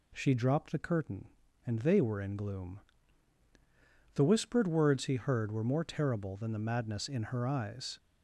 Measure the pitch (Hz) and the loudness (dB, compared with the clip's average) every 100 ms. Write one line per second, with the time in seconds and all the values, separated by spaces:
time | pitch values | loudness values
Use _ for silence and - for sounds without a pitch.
0 | _ - 147 127 127 147 - 151 - 170 | _ -2 2 2 2 0 -2 -8 -2 -2
1 | - 98 - _ _ _ - 113 139 202 | -2 -10 -12 _ _ _ -4 0 4 4
2 | 120 101 98 101 104 95 92 104 _ _ | 4 0 -4 -4 -4 -6 -8 -12 _ _
3 | _ _ _ _ _ _ _ _ _ _ | _ _ _ _ _ _ _ _ _ _
4 | _ - 143 220 - 240 185 160 151 135 | _ 2 6 4 4 0 2 4 4 4
5 | - 127 - 120 107 110 113 151 156 - | 0 -2 0 0 0 -2 0 -2 -2 -2
6 | 147 113 98 98 113 110 110 120 113 101 | 0 0 -4 -6 -6 -4 -2 -2 -4 -6
7 | - 135 107 127 123 143 104 117 - - | -4 -6 -4 -2 -2 -2 -4 -8 -12 -12
8 | _ _ | _ _